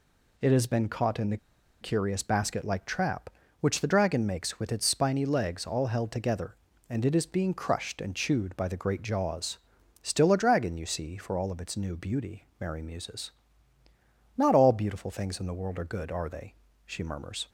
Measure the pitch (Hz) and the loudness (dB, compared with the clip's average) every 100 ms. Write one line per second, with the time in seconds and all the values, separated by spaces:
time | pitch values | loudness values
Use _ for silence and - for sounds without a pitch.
0 | _ _ _ _ 135 131 120 117 110 - | _ _ _ _ 4 4 4 0 0 0
1 | 113 113 104 107 _ _ _ _ - 110 | 0 2 -2 -2 _ _ _ _ -2 0
2 | 98 98 - 107 107 104 107 95 - - | 0 -2 0 0 0 -4 -2 -4 -2 -2
3 | 185 - - _ _ _ 151 - 147 190 | -2 -2 -10 _ _ _ 0 0 2 4
4 | 202 139 107 90 - - 110 113 - - | 4 2 0 -2 -6 -6 -4 0 0 2
5 | 135 135 139 143 90 90 - 120 131 117 | 2 2 2 2 0 -4 -4 -2 0 0
6 | 117 120 120 104 - - _ _ _ 117 | -2 -2 0 0 -4 -10 _ _ _ 0
7 | 131 165 156 185 185 180 - - - - | 2 2 2 0 0 -2 0 0 0 -6
8 | 98 92 - 139 95 92 92 92 98 95 | -6 -4 0 2 0 -2 -2 0 -2 -2
9 | 110 104 90 82 - - _ _ _ _ | -2 -2 -2 -4 -8 -10 _ _ _ _
10 | - - 165 196 226 226 101 82 82 - | -4 4 6 6 6 4 2 -4 -4 -6
11 | 78 95 - 92 95 87 87 107 95 82 | -6 -10 -4 -2 -2 -4 -6 -4 -4 -4
12 | 92 131 92 95 _ _ 90 80 80 85 | -4 -4 -4 -12 _ _ -6 -6 -8 -10
13 | - - - _ _ _ _ _ _ _ | -12 -12 -14 _ _ _ _ _ _ _
14 | _ _ _ - 294 147 131 110 104 95 | _ _ _ 2 6 8 8 6 -2 -4
15 | 95 - 98 92 92 90 92 87 85 101 | -8 -6 -6 -4 -6 -4 -6 -6 -6 -6
16 | 80 85 80 78 107 _ _ _ - - | -4 -4 -4 -8 -14 _ _ _ -12 -8
17 | 82 73 - - - | -6 -6 -8 -10 -8